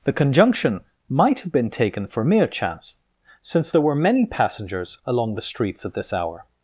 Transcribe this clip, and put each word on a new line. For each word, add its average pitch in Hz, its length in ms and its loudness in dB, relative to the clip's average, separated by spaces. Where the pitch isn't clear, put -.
The 139 100 0
conjunction 139 680 2
might 175 320 2
have 175 100 -8
been 120 180 2
taken 104 380 -2
for - 160 -4
mere 185 240 4
chance, - 500 -6
since - 280 0
there 160 120 4
were 147 140 2
many 214 300 4
passengers 95 800 -4
along 117 300 -2
the 104 60 -6
streets - 440 -4
at 95 80 -8
this - 200 -6
hour. 85 320 -6